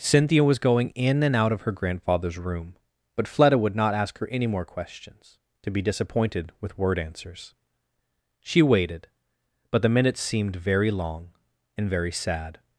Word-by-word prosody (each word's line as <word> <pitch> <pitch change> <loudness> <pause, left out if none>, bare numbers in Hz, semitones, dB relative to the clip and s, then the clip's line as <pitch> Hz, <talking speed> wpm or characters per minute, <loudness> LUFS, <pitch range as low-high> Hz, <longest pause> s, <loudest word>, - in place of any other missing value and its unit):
Cynthia 150 +1 +5
was 140 -2 +4
going 120 0 +2
in 130 +3 +1
and 145 -4 +3
out 110 -1 +3
of 110 -4 -2
her 110 - -3
grandfather's 90 -2 -3
room, 90 0 -8 0.4
but - - -2
Fleda 145 -3 +6
would 105 -2 -1
not 110 -1 +1
ask 105 -1 -3
her 110 - -6
any 125 0 -2
more 95 -5 -3
questions, - - -14 0.2
to - - -7
be 100 -1 -3
disappointed 100 -3 -2
with 105 -2 -10
word 95 -1 0
answers; 85 +2 -10 0.9
she 170 - +4
waited, 90 - +2 0.6
but - - +1
the 115 - +4
minutes 125 +2 +2
seemed 105 -4 -2
very 95 +4 +1
long, 85 -3 -6 0.4
and 105 -2 -3
very 85 -2 -2
sad. 80 -3 -5
100 Hz, 170 wpm, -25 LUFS, 90-120 Hz, 0.9 s, Fleda